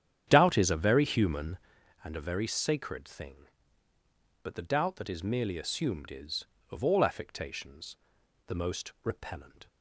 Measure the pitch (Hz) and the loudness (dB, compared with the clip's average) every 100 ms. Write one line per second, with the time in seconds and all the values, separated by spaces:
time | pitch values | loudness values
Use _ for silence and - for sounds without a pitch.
0 | _ _ _ 143 175 - 90 80 98 131 | _ _ _ 8 8 6 2 4 4 4
1 | 147 - 95 73 78 92 _ _ _ _ | 2 2 2 0 -4 -8 _ _ _ _
2 | 82 78 76 92 110 - - 151 - 67 | -10 -8 -4 -4 -4 -4 -2 -2 -4 -10
3 | 71 - 71 67 - _ _ _ _ _ | -12 -16 -16 -16 -20 _ _ _ _ _
4 | _ _ _ _ - - 87 143 180 - | _ _ _ _ -10 -10 -2 0 0 -4
5 | 104 87 95 123 107 85 - - 156 82 | -8 -4 -2 -2 -2 -4 -6 -2 -2 -2
6 | 69 67 73 - - _ _ 82 135 196 | -8 -14 -8 -10 -10 _ _ -2 0 4
7 | 113 - - - 71 - 69 73 - - | 2 0 -12 -8 -8 -8 -14 -16 -18 -18
8 | _ _ _ _ - 87 87 92 - _ | _ _ _ _ -8 -4 -2 -4 -10 _
9 | 113 - - 76 - - - _ | -8 -6 -10 -12 -14 -20 -20 _